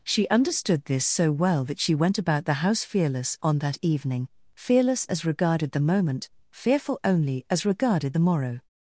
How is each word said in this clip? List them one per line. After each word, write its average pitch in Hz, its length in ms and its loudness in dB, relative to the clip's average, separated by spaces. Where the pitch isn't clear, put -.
She - 260 0
understood 220 560 0
this 131 200 0
so 160 260 2
well 151 340 0
that 131 140 -8
she 165 160 0
went 165 220 2
about 151 280 0
the 151 100 0
house 185 280 0
fearless 139 580 -2
on 151 180 2
that 143 220 -2
evening 135 460 -2
fearless 254 520 2
as 160 180 -4
regarded 160 460 0
the 147 80 -2
moment, 156 500 0
fearful 277 520 -2
only 147 460 0
as 180 160 -2
regarded 190 480 0
the 156 80 -2
morrow. 143 400 0